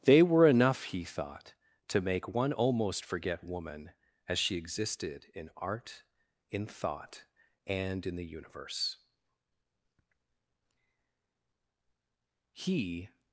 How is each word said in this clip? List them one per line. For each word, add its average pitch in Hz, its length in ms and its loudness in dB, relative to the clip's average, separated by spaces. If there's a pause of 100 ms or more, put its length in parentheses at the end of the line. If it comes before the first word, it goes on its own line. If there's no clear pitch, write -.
They 147 200 10
were 165 240 8
enough, 127 380 6
he 90 180 -6
thought, 73 500 -10 (360)
to 104 120 2
make 92 260 -2
one 123 260 -2
almost 113 520 0
forget 87 380 -4
woman 82 480 -10 (360)
as 90 120 -2
she - 160 -2
existed 85 800 -8
in 78 200 -12
art, - 480 -8 (460)
in 104 160 -4
thought, - 600 -8 (420)
and 95 400 -4
in 87 80 -4
the 87 100 -8
universe. 76 720 -10 (3500)
He 98 560 -4 (240)